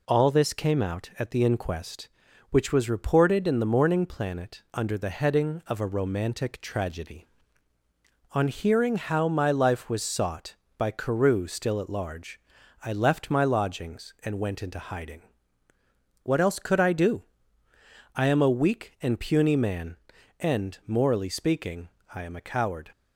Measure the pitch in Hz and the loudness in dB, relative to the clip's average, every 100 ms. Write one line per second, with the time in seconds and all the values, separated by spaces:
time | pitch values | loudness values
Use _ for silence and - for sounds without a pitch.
0 | - 117 135 147 147 - 156 151 95 87 | 2 4 6 4 2 0 0 2 0 -4
1 | - - 117 127 120 117 - 82 - - | -10 -8 -4 2 2 2 -2 -6 -8 -16
2 | - _ _ _ _ 135 - 139 117 110 | -18 _ _ _ _ 2 4 0 0 -4
3 | - 160 170 196 180 127 110 117 156 180 | 4 6 6 4 0 0 2 2 4 2
4 | 180 - 98 87 90 - _ - 110 104 | -2 -4 -6 -6 -10 -18 _ -6 -4 -2
5 | 98 92 147 147 151 160 - 107 104 98 | -4 -2 0 0 -2 -8 -8 -6 -2 -2
6 | 95 98 113 117 127 - - 117 92 85 | -2 -2 -2 -4 -6 -8 -8 -4 -4 -6
7 | 80 82 _ _ _ _ _ _ _ _ | -12 -16 _ _ _ _ _ _ _ _
8 | _ _ _ 139 139 - 208 220 240 214 | _ _ _ -2 -2 0 2 2 2 -2
9 | - 160 165 156 147 139 127 123 - 113 | -2 0 2 2 2 4 4 2 -2 -4
10 | - - 95 80 - _ _ - 110 - | -2 -2 -2 -4 -14 _ _ -4 -4 -2
11 | - 113 139 110 85 - 117 104 92 101 | -4 2 4 4 -2 -4 -2 -2 -4 -6
12 | 82 82 - - _ _ - _ 113 104 | -6 -10 -16 -20 _ _ -20 _ -8 2
13 | 120 156 - 139 139 117 101 90 82 78 | 2 2 -2 0 2 2 0 -4 -12 -14
14 | - _ 110 101 104 98 95 87 - 90 | -20 _ -8 -4 -4 -4 -8 -10 -10 -10
15 | 80 80 _ _ _ _ _ _ _ _ | -10 -16 _ _ _ _ _ _ _ _
16 | _ _ - 139 190 - - 190 180 165 | _ _ -2 2 2 0 0 2 4 4
17 | 180 - _ _ _ _ _ _ _ - | 2 0 _ _ _ _ _ _ _ -20
18 | _ - 135 143 139 123 160 233 - _ | _ 0 2 4 4 4 2 0 -10 _
19 | 135 113 - 151 151 147 113 90 82 82 | -4 -4 0 2 4 2 0 -2 -8 -14
20 | _ _ _ _ 170 120 95 - - 113 | _ _ _ _ -2 0 -2 -8 -4 0
21 | 135 110 95 - 160 160 95 85 85 _ | 2 0 -2 -4 -2 -2 -4 -10 -14 _
22 | _ 90 87 87 - 127 110 85 78 _ | _ -14 -12 -12 -6 -2 -2 -4 -12 _
23 | _ | _